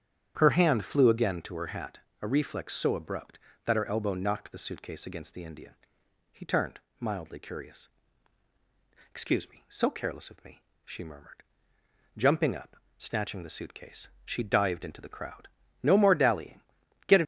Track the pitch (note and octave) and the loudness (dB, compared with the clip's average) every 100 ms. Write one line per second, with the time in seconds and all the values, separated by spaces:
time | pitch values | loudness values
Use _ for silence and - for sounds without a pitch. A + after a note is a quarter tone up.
0 | _ _ _ - D3+ C3 F3 A#2+ - C#3+ | _ _ _ 4 4 6 4 2 0 6
1 | B2 A2+ A2 F2+ - E2+ E2+ G2 C#2+ - | 6 6 0 -2 -6 -8 -6 -6 -8 -14
2 | _ _ G#2 C#3 C#3+ G2 - - C#3+ F#2 | _ _ -2 -2 -2 -8 -4 -2 0 -2
3 | D#2 F#2 - - - _ - A2 - A2 | -4 -8 -8 -20 -20 _ -2 0 0 -2
4 | G#2 F#2 G2 G#2 - G2+ - F#2 - D#2+ | 0 0 -2 -2 -6 -12 -10 -10 -10 -10
5 | - F2 D#2+ F#2 E2 D2+ - _ _ _ | -8 -8 -10 -12 -12 -12 -16 _ _ _
6 | _ _ _ _ E3+ E3 D#2+ - _ _ | _ _ _ _ -2 0 0 -8 _ _
7 | A#2 G2 E2 D#2 - E2 D2 - - _ | -4 -4 -6 -12 -8 -10 -10 -16 -20 _
8 | _ _ _ _ _ _ _ _ _ _ | _ _ _ _ _ _ _ _ _ _
9 | - - - C3+ - - _ - B3+ - | -14 -8 0 0 -2 -20 _ -2 -2 0
10 | F2 D2 - - - - _ _ - - | -6 -6 -14 -16 -20 -20 _ _ -16 -12
11 | E2 C#2+ - - _ _ _ _ _ _ | -10 -12 -18 -20 _ _ _ _ _ _
12 | _ - C3+ D#3+ D3 D#2 - - _ _ | _ 2 2 4 0 -2 -10 -20 _ _
13 | - A2 G#2 F#2+ E2 - E2+ - - - | -6 -4 -4 -6 -10 -10 -10 -12 -16 -14
14 | - - - - G#2 G#2+ G2+ F2 E2 - | -16 -18 -8 -6 2 2 2 -2 -6 -10
15 | - - C#2+ - - _ _ _ C3 G3+ | -16 -10 -12 -12 -20 _ _ _ 4 6
16 | G3+ D#3+ B2+ F#2 D2 - _ _ _ _ | 6 6 6 4 -4 -16 _ _ _ _
17 | - F#3+ | 6 6